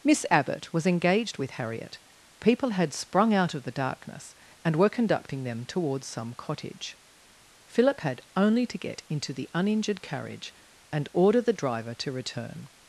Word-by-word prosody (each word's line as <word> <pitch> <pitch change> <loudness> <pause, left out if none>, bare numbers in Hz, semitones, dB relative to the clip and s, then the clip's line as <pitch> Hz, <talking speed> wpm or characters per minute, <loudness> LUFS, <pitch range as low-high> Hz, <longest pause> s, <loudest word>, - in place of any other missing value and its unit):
Miss 300 - +5
Abbott - - +2
was 165 +2 +1
engaged 185 +5 +3
with 135 -2 -6
Harriet, 115 0 -7 0.4
people 245 +5 +3
had 175 -8 0
sprung 195 - +3
out 180 -5 +3
of 145 - -7
the 125 - -7
darkness 130 -1 -6 0.3
and 165 -2 +2
were 200 +4 +7
conducting 205 - -1
them 120 -1 -6
towards 135 -4 -3
some 115 +1 -8
cottage. 150 +5 -9 0.7
Philip 255 +3 +3
had 125 -2 -4
only 220 +5 +5
to 205 - -8
get - - -8
into 150 -2 -4
the 130 - -9
uninjured 210 +3 0
carriage - - -9 0.4
and 150 -2 -2
order 205 +7 +6
the 235 0 +2
driver 115 - -4
to 140 +4 -5
return. 130 +4 -8
165 Hz, 165 wpm, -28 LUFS, 135-210 Hz, 0.7 s, were